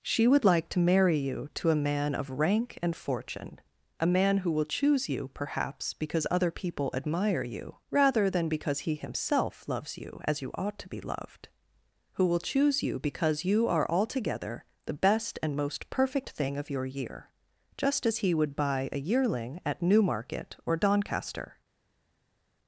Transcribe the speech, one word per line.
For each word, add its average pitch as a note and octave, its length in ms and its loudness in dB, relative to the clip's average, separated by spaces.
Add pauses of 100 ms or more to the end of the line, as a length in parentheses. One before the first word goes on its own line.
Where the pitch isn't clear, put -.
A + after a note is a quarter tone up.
'She - 240 2
would C#4 160 6
like F3 260 6
to - 100 0
marry F3 380 6
you C3+ 360 -2
to - 160 0
a D#3+ 60 4
man D3 400 0
of C#3 140 -4
rank F3+ 520 0
and E3+ 140 0
fortune - 640 -6 (380)
a F3+ 180 2
man G3 220 4
who F3+ 120 0
will D#3 140 2
choose C#4 420 0
you, C3 280 -4
perhaps, - 580 -6
because D#3 380 -2
other F3 180 2
people E3 460 -4
admire D#3+ 480 0
you, A#2 320 -8 (160)
rather B3+ 400 4
than E3+ 180 0
because D3+ 300 -2
he - 160 -2
himself - 760 -2
loves C3+ 260 -4
you - 300 -12
as D3 160 0
you C3 140 -6
ought G3+ 240 -4
to - 80 -14
be G#2+ 120 -8
loved; - 500 -8 (640)
who F#3 120 2
will E3+ 140 2
choose C#4 420 2
you B2+ 160 -2
because D3+ 480 0
you G#3 220 4
are D#3+ 240 2
altogether F3 760 -2 (220)
the C#3 60 -4
best G#3 500 2
and D3+ 120 -2
most C#3+ 360 -4
perfect C4 400 0
thing C#3 260 -4
of C#3+ 140 -6
your C3 160 -2
year; C3+ 420 -8 (480)
just - 300 0
as A3 180 0
he F3+ 80 4
would D3+ 220 0
buy C3+ 360 0
a - 60 -4
yearling D3+ 720 -2
at D3 160 -2
Newmarket F3 840 2
or D#3+ 100 2
Doncaster. - 840 -2 (1080)